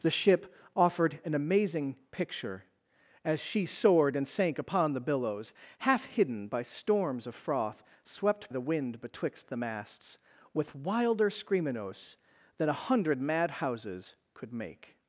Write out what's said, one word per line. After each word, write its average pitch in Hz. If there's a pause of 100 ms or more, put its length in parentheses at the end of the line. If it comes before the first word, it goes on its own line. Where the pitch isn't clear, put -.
The 165
ship - (220)
offered 170
an 160
amazing 156 (160)
picture 104 (580)
as 156
she -
soared 156
and 139
sank 175
upon 156
the 131
billows, 123 (260)
half 254
hidden 117
by 123
storms 147
of 120
froth 120 (200)
swept -
the 127
wind 127
betwixt -
the 131
masts 113 (360)
with 151
wilder 214
screaminos 131 (420)
than 156
a 147
hundred 160
mad 160
houses 113 (180)
could 113
make. 104 (100)